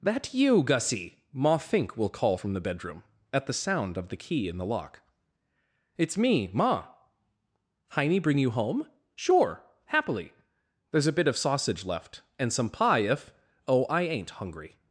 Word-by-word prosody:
"That 220 +8 -1
you, 260 - +6
Gussie?" 115 -8 -1
Ma 150 +4 +3
Fink 175 +4 -1
will 110 -3 -1
call 95 - +1
from 100 +2 -5
the 95 - -4
bedroom, 90 +2 -7 0.3
at 135 0 0
the - - -3
sound 145 - -1
of 90 -1 -7
the - - -8
key - - -3
in 85 0 -7
the 90 - -6
lock. - - -6 1.0
"It's 165 +2 0
me, 215 - +3
ma." - - +1 1.0
"Heiny 165 +7 +2
bring 155 -6 +2
you 130 -3 +3
home?" 290 - -2 0.3
"Sure," 365 0 +3 0.2
happily. 305 0 0 0.6
"There's 155 -1 +3
a - - +5
bit 175 +3 +2
of - - +3
sausage 140 -1 0
left, - - -7 0.2
and 125 -3 0
some 120 -3 0
pie - - +4
if" - - -1 0.3
"Oh, 130 0 +4
I 165 +4 +1
ain't 160 -2 -5
hungry. 80 -5 -12
140 Hz, 170 wpm, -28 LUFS, -, 1.0 s, you